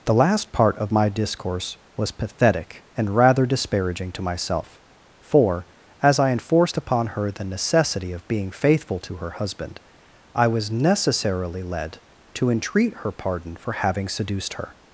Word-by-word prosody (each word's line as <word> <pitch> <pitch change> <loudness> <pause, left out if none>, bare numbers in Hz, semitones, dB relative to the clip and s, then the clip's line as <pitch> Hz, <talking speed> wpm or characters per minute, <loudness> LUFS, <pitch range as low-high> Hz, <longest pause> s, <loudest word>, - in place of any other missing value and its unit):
The 115 - +3
last 185 - +3
part 110 -5 +3
of 105 0 -4
my 105 -1 +4
discourse 95 -3 -4 0.2
was - - -2
pathetic - - 0
and 105 -2 -2
rather 130 +2 +7
disparaging 95 -8 -1
to - - -8
myself, 90 -1 -4 0.4
for, 95 -12 +3 0.4
as 145 0 +6
I 135 -2 +4
enforced 165 +8 +2
upon 120 -7 0
her 105 -1 -4
the 100 +1 -9
necessity 95 - +1
of 90 0 -11
being 100 -5 -3
faithful 140 - +1
to 90 -1 -11
her 85 -1 -8
husband, 100 -1 -7 0.5
I 120 0 +4
was 110 -2 -1
necessarily 110 - +1
led 85 -3 -7 0.3
to 125 - 0
entreat 205 - +1
her 105 - -5
pardon 85 -3 -6
for - - -6
having 95 0 -1
seduced 100 -1 -3
her. - - -11
105 Hz, 155 wpm, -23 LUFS, 95-125 Hz, 0.5 s, rather